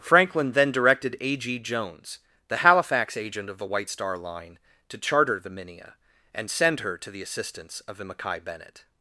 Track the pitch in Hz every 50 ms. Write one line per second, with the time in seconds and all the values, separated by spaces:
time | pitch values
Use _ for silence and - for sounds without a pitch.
0 | - - 165 175 185 180 - 160 143 131 113 139 143 143 127 131 123 127 135 131
1 | - 127 - - - 135 139 131 120 123 123 123 113 110 120 117 107 90 80 78
2 | _ - - - _ _ _ _ _ _ 113 110 - 175 175 180 165 - 139 123
3 | 110 - - 117 107 110 101 107 101 101 98 98 104 95 98 101 101 - - -
4 | 98 95 92 90 87 87 85 85 85 85 87 _ _ _ _ _ _ _ - 113
5 | - - 151 143 151 127 110 95 - 95 95 95 90 90 87 87 - - - _
6 | _ _ _ _ _ _ - - 110 101 - - 165 165 160 - 110 104 90 82
7 | - - 98 98 92 - - 120 104 - - - 82 82 - - _ - 101 98
8 | 101 95 87 - - 101 90 82 82 85 82 82 - - _ - _ _ _ _